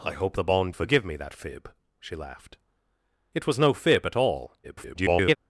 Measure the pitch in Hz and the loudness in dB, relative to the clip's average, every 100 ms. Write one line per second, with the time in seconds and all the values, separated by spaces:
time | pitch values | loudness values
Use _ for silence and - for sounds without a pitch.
0 | - - 95 - 87 95 92 - 98 139 | -6 -2 -2 -2 2 2 2 -2 2 2
1 | 95 76 71 - 80 - - _ _ _ | 0 -10 -12 -12 -14 -14 -18 _ _ _
2 | - 80 71 64 - - _ _ _ _ | -14 -12 -12 -14 -20 -20 _ _ _ _
3 | _ _ _ - - 131 151 - 170 117 | _ _ _ -6 -2 2 2 4 2 2
4 | - 117 127 69 60 _ - - - 80 | 2 0 0 -2 -10 _ -20 -18 -16 -2
5 | 85 87 95 156 | 2 4 4 2